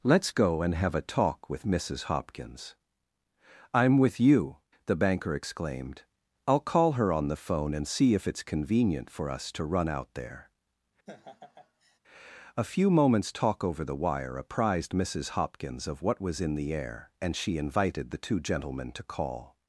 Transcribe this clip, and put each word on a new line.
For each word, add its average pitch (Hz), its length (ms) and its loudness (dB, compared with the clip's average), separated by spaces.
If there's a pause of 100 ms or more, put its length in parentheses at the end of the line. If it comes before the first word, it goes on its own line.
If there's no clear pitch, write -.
Let's 156 280 4
go 85 320 2
and 87 100 2
have 82 220 0
a 78 60 2
talk - 460 0
with 67 160 -6
Missus 85 460 -2
Hopkins." 64 680 -6 (960)
"I'm 131 280 6
with 131 200 4
you!" 117 380 6 (300)
the 104 80 4
banker 90 400 2
exclaimed. 67 720 -8 (420)
"I'll 139 180 2
call 165 280 2
her 107 200 2
on 76 140 0
the 76 80 0
'phone 76 400 -2
and 76 120 -4
see 127 280 4
if 92 120 -2
it's - 140 -4
convenient 80 680 0
for 76 180 -4
us 67 220 -6
to 82 140 -6
run 85 220 0
out 69 280 -4
there." 62 340 -12 (2000)
A 120 60 -2
few 190 260 0
moments' 139 420 4
talk - 320 0
over 80 220 -2
the 69 100 -6
wire 69 440 -4
apprised 95 560 -2
Missus 90 420 -4
Hopkins 67 500 -6
of 76 140 -8
what 98 180 -2
was 90 220 -4
in 78 140 -2
the 73 180 -4
air, 62 380 -8 (100)
and 87 140 -2
she 85 240 -2
invited 73 500 -2
the 78 80 -10
two 98 220 -4
gentlemen 69 540 -6
to - 100 -14
call. 62 540 -8 (120)